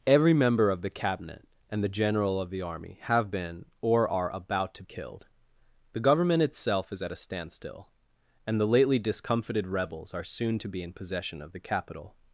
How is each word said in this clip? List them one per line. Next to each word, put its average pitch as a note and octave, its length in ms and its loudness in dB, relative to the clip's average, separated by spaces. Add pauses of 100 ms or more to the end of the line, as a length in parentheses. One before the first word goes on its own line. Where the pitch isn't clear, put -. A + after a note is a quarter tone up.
Every D3+ 260 8
member A#2+ 380 6
of F#2 100 -2
the F#2+ 80 -4
Cabinet F2 580 -6 (220)
and G#2+ 140 -2
the G2+ 60 0
General G#2 520 0
of F2+ 80 -6
the F#2 140 -6
Army F2 380 -10
have A#2 280 0
been, E2+ 360 -6 (160)
or A2+ 280 4
are F2+ 220 -2
about F#2+ 440 -4
to - 80 -16
killed; - 440 -14 (680)
the A#2 80 -4
government E3 420 4
itself G#2+ 480 0
is F#2+ 120 -8
at F2 100 -6
a - 100 -10
standstill; - 680 -10 (560)
and A2 120 0
the G#2+ 80 4
lately C3 320 6
discomfited A2 680 0
rebels F2 480 -4
are F2 100 -6
soon A2+ 360 -2
to G#2 80 -8
be F#2 140 -6
in F2 120 -10
possession F2 480 -6
of D#2 100 -14
the F2+ 80 -10
Capital. E2+ 540 -6 (180)